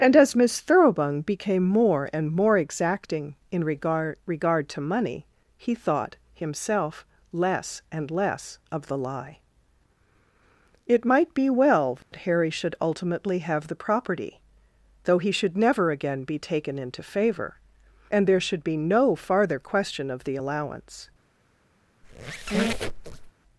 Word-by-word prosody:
And 260 +2 +8
as 280 -5 +9
Miss 240 -2 +4
Thoroughbung 170 - +5
became 195 0 0
more 185 -8 +3
and 155 0 -2
more 205 +5 +4
exacting 165 -2 -2 0.2
in 180 -2 -1
regard 160 0 -2
regard 165 -3 0
to 145 - -8
money, 185 +12 -3 0.3
he 240 -1 -3
thought, 235 - -2 0.2
himself, 160 +1 -3 0.3
less 180 +1 -2
and 155 -3 -6
less 190 +4 -3
of 160 -2 -7
the 135 - -4
lie. 130 -1 -7 1.5
It 240 -1 +4
might 295 +7 +4
be 270 -1 +2
well 250 - +4
that 135 - -19
Harry 170 -3 +2
should 165 +2 -4
ultimately 175 +3 -2
have 155 -3 -3
the 170 - -7
property, 215 +6 -3 0.6
though 180 0 +4
he 200 +2 -1
should 195 -1 0
never 215 - +4
again 140 -2 -4
be 150 +3 -5
taken 150 -4 -4
into 125 -2 -10
favor, 215 +1 -2 0.5
and 205 -1 +3
there 190 -1 +5
should 180 -3 -2
be 160 0 -2
no 195 - +3
farther 185 -4 +1
question 170 -6 -3
of 125 0 -8
the 135 -1 -4
allowance. 140 +2 -7
170 Hz, 135 wpm, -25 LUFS, 150-205 Hz, 1.5 s, as